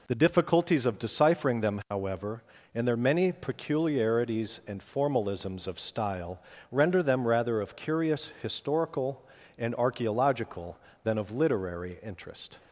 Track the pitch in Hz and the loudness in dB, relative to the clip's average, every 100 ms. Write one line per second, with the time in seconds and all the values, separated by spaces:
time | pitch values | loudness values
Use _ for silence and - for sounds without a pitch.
0 | - 117 170 175 - 170 170 160 120 101 | -4 4 6 4 4 2 4 2 2 -2
1 | 110 - 151 170 139 117 107 101 - 101 | -6 4 4 4 0 2 0 -2 -4 -4
2 | 98 92 101 113 _ - _ 117 123 117 | -4 -4 -6 -8 _ -20 _ -2 0 2
3 | 127 165 185 180 - 127 - 151 165 139 | 2 2 0 -2 -8 -8 -2 0 2 2
4 | 110 117 120 113 107 - - 98 - 139 | 2 2 0 -2 -4 -8 -10 -12 -6 -2
5 | 147 131 101 98 98 92 95 87 - - | 0 0 0 -4 -6 -6 -8 -8 -8 -4
6 | 104 92 87 92 - - - 127 160 180 | -2 -2 -6 -10 -16 -20 -4 2 4 4
7 | 151 131 120 117 117 113 101 - - 160 | 2 2 4 2 2 -2 -2 -8 -4 -2
8 | 160 147 - - 107 - - 156 160 147 | 0 -2 -6 -8 -8 -6 -2 -2 -2 -4
9 | 131 139 - - - - 120 120 123 120 | -4 -6 -18 -20 -20 -6 -4 2 0 2
10 | 113 110 139 120 110 92 85 - - _ | -2 2 2 0 -4 -8 -12 -14 -20 _
11 | 113 107 101 117 156 110 92 87 90 90 | -2 0 -2 0 2 2 -2 -6 -10 -10
12 | 110 95 - 82 - - - | -12 -12 -14 -14 -14 -16 -20